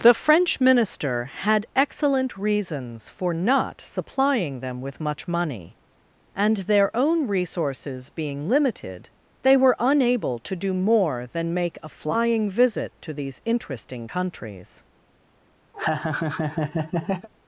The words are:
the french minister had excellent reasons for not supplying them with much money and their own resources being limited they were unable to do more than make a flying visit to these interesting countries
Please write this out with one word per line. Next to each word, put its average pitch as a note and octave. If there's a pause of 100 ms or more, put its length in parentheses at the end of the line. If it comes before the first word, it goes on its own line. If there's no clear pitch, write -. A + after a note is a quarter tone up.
the A#3+
french F4
minister G3+
had G#3+
excellent C4+
reasons E3+
for F3
not F#3
supplying G3+
them B2+
with C3+
much D3+
money C3 (560)
and G#3+
their G3+
own D4+
resources D3+
being D3
limited G#3 (320)
they C4+
were C4
unable A#3+
to -
do F#3+
more F#3
than E3
make F3
a D#3
flying A3+
visit F#3+
to D#3
these C#3
interesting B2+
countries A2 (2750)